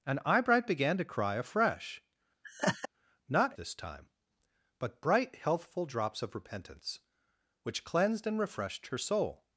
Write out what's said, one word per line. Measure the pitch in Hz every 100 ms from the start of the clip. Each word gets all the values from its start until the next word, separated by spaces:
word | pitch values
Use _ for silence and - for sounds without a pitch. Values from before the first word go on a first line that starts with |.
And | - 135
Eyebright | - 208 247 240 233
began | 156 139 185
to |
cry | 170 - 101
afresh; | 104 - 208 220 - - - _ _ _ _ - - - - - _ _ _ -
not | 147 262
this | - 80 -
time, | 85 73 - _ _ _ _ _ _ _
but | 123 -
bright, | 151 214 254 -
healthful | 156 165 - - 165
drops | 117 107 -
of | 110
repentance, | 107 - 104 - - - - _ _ _ _ _ _
which | 120 -
cleansed | - 165 202 220 220
and | 214
refreshed | 208 - 98 - -
her | 127
soul. | - 208 117 - _